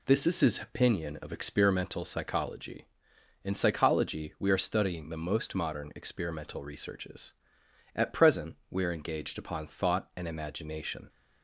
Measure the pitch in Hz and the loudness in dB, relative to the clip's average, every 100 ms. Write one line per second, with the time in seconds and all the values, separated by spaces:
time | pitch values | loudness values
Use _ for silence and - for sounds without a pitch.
0 | - 135 160 170 127 - - - 123 98 | 4 4 4 4 4 4 -6 2 4 4
1 | 76 73 82 82 - - 101 92 90 90 | -2 -6 -8 -6 -2 4 4 4 0 -2
2 | 87 - 82 85 76 - - 95 - _ | -2 -4 -2 -2 -2 -6 -12 -14 -18 _
3 | _ _ _ _ 98 101 110 - - 85 | _ _ _ _ -4 2 2 4 4 4
4 | 80 80 78 _ 95 95 - 107 98 82 | 0 -2 -8 _ 2 2 2 2 0 -2
5 | 80 82 85 107 - 98 80 76 73 - | -6 -4 0 0 0 -2 -2 -4 -8 -8
6 | - - 85 80 78 78 71 - - - | -8 -4 -4 -4 -8 -8 -8 -6 -8 -8
7 | - - - _ _ _ _ _ _ - | -12 -8 -8 _ _ _ _ _ _ -4
8 | 113 - 160 98 78 - _ 95 90 85 | -2 6 6 6 -6 -12 _ -2 0 -2
9 | 76 78 73 - - 80 78 - 92 92 | -4 -6 -4 -8 -6 -6 -6 -2 2 2
10 | - - 87 80 76 - 78 78 - - | -2 -8 -6 -4 -6 -6 -8 -6 -6 -10
11 | - _ _ _ | -14 _ _ _